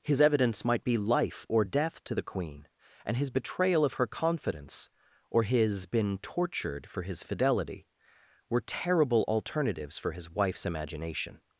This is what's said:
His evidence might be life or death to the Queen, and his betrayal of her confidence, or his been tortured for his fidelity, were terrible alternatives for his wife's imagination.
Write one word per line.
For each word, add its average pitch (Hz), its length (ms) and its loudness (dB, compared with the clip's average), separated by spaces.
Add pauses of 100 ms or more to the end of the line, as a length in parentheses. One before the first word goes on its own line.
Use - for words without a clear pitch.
His 143 180 0
evidence 139 460 4
might 120 180 2
be 120 140 2
life 107 500 0
or 110 160 4
death 139 440 0
to 113 100 -4
the 95 100 -2
Queen, 76 440 -6 (380)
and 117 120 0
his 135 140 -2
betrayal 170 520 2
of 135 120 0
her 123 120 0
confidence, 101 840 -2 (420)
or 113 120 4
his 104 440 0
been 104 320 0
tortured 85 720 -6
for - 140 -6
his 90 220 -6
fidelity, 92 640 -2 (640)
were 120 100 2
terrible 147 680 2
alternatives 104 720 -2
for 85 140 -2
his 82 180 -8
wife's 95 360 0
imagination. 80 760 -4 (200)